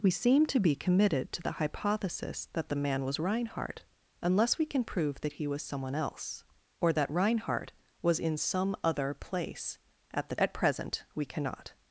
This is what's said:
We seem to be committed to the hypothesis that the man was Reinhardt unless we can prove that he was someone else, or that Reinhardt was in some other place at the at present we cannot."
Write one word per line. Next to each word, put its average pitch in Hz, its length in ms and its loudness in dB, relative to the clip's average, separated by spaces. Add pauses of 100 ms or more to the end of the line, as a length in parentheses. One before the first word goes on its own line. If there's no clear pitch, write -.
We 196 80 6
seem 269 380 6
to 269 120 2
be 170 160 4
committed 180 580 2
to - 80 -8
the 147 120 -4
hypothesis - 1000 -4
that - 160 -4
the 147 60 -2
man 139 300 0
was 139 140 -2
Reinhardt 214 640 -4 (380)
unless 190 360 4
we 311 80 2
can 269 180 -2
prove 151 380 -2
that 151 120 -4
he 147 140 -4
was 143 140 -2
someone 135 340 -4
else, - 480 -4 (360)
or 170 140 4
that 147 180 2
Reinhardt 190 600 0 (300)
was 170 180 4
in 160 180 0
some 190 460 0
other 143 300 0
place - 640 -6 (360)
at - 160 -4
the - 60 -4
at - 180 0
present - 500 -2 (100)
we 151 120 -2
cannot." - 480 -6 (160)